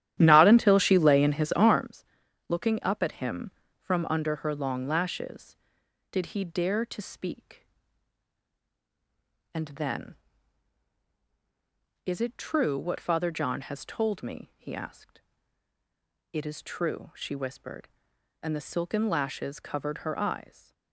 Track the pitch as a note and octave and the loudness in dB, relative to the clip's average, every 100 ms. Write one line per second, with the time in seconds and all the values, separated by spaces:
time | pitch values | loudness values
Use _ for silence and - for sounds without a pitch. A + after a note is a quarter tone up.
0 | _ - D#3+ D#3 F3+ A#3 - G3 - F#3 | _ 4 10 10 10 8 8 4 6 6
1 | D#3 C#3+ D3 D3 D#3 - A3 D#3+ - - | 6 6 4 0 -2 4 4 4 -2 -16
2 | _ _ _ _ _ E3+ A3+ A3 - G#3 | _ _ _ _ _ -2 -2 -2 -2 -2
3 | D#3+ - B2 F2 - _ _ _ - F3 | -4 -4 -6 -6 -10 _ _ _ -4 -4
4 | E3+ D#3+ D3+ D3+ D3+ D3 C3+ B2+ C3 D#3+ | -2 -2 -2 -4 -4 -4 -4 -4 -2 -2
5 | F3+ - - - - _ _ _ _ _ | -4 -6 -10 -12 -20 _ _ _ _ _
6 | _ F#3+ F3 G3+ F3+ E3+ F3 G#3+ A#3 - | _ -6 -4 -6 -4 -2 -2 -2 -4 -10
7 | - - F3+ - _ - _ _ _ _ | -14 -10 -10 -10 _ -20 _ _ _ _
8 | _ _ _ _ _ _ _ _ _ _ | _ _ _ _ _ _ _ _ _ _
9 | _ _ _ _ _ E3 D3 C#3+ C#3+ - | _ _ _ _ _ -8 -8 -6 -4 -4
10 | - - _ _ _ _ _ _ _ _ | -10 -20 _ _ _ _ _ _ _ _
11 | _ _ _ _ _ _ _ _ _ _ | _ _ _ _ _ _ _ _ _ _
12 | - F3+ A#3+ - - D#4 F#3+ C#3 D#3+ - | -8 -4 -4 -6 -4 0 0 -2 -4 -6
13 | - E3 F3 D#3+ C3+ B2 - C#3 - - | -2 -2 -2 -2 -4 -4 -8 -12 -12 -4
14 | A3 G3+ A#2+ E2 - _ - - - - | -4 -4 -8 -10 -14 _ -10 -8 -10 -14
15 | - _ _ _ _ _ _ _ _ _ | -20 _ _ _ _ _ _ _ _ _
16 | _ _ _ D#3 D3 D3+ - - E3 A#2 | _ _ _ -6 -6 -10 -14 -6 -4 -4
17 | E3+ - - C#3 C3 - - - - _ | -12 -16 -10 -6 -8 -10 -14 -16 -18 _
18 | _ _ _ _ D#3 D3+ - F3 E3+ G#3 | _ _ _ _ -6 -6 -4 -6 -2 -2
19 | A3 D#3+ C#3 - C#3 C#3+ - C#3+ D3 D3+ | 0 -2 -2 -6 -10 -10 -8 -6 -6 -6
20 | D#3+ - G3+ - - - _ _ _ | -6 -4 -4 -6 -12 -20 _ _ _